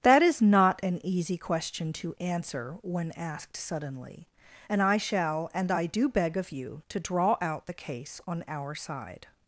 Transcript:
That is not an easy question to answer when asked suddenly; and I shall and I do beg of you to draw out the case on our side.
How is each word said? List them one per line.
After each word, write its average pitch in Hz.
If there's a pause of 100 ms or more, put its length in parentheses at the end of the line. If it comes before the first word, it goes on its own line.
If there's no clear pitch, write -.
That 269
is 339
not 196
an 180
easy 180
question 160
to -
answer 170
when 175
asked 160
suddenly; 143 (420)
and 208
I 196
shall 165
and 185
I 170
do 240
beg 175
of 185
you 135
to 202
draw 180
out 160
the 175
case -
on -
our 147
side. 123 (200)